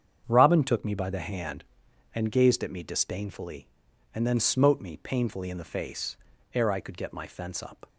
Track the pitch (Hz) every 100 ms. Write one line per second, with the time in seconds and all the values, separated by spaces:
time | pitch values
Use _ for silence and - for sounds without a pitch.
0 | _ _ - 120 147 170 131 113 104 98
1 | 95 92 85 95 80 73 - _ _ _
2 | _ 113 110 127 127 120 104 92 85 82
3 | - 98 101 - 87 73 - _ _ _
4 | _ - 117 120 - - 143 143 92 78
5 | - 131 120 98 92 90 85 98 76 -
6 | - - _ _ _ 123 113 98 - 90
7 | 92 80 78 - 90 90 - - -